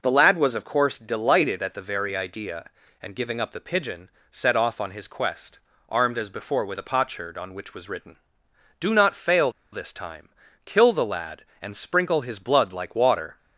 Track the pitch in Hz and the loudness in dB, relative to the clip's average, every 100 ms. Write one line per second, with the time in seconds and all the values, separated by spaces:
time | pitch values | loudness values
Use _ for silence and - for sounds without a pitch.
0 | 127 135 160 185 139 113 - 147 143 - | 4 6 6 6 2 0 -2 2 2 0
1 | 110 113 117 170 147 92 95 - 95 101 | -6 -2 4 4 4 -2 -6 -8 -6 -4
2 | 101 95 92 110 101 82 - _ _ _ | -2 -4 -6 -8 -8 -10 -14 _ _ _
3 | - 98 120 117 110 101 - 180 135 87 | -14 -8 -6 -4 -6 -8 -6 -4 -4 -10
4 | 92 _ _ - 127 117 117 - 98 101 | -14 _ _ -2 2 2 0 -2 -8 -8
5 | - - 113 82 - - _ _ _ 117 | -14 -4 -4 -4 -16 -20 _ _ _ 0
6 | 123 117 107 104 - 135 101 95 - 131 | 0 0 -6 -10 -2 -2 -2 -8 -2 -2
7 | 131 - 85 85 92 95 - 92 92 90 | -2 -6 -10 -10 -10 -12 -12 -16 -10 -10
8 | - - _ _ _ _ _ _ 202 220 | -10 -20 _ _ _ _ _ _ 0 4
9 | 202 - - 180 139 - _ 107 82 - | 2 2 0 2 2 -2 _ -12 -12 -12
10 | 90 80 _ _ _ _ - 202 240 175 | -12 -14 _ _ _ _ -2 6 6 4
11 | 110 90 80 78 _ _ 104 101 - 175 | -2 -4 -6 -14 _ _ -12 -10 -2 0
12 | 175 160 123 101 117 139 104 92 90 113 | 0 -2 -2 -10 2 4 4 -4 -6 2
13 | 127 98 80 - _ | 2 2 -4 -14 _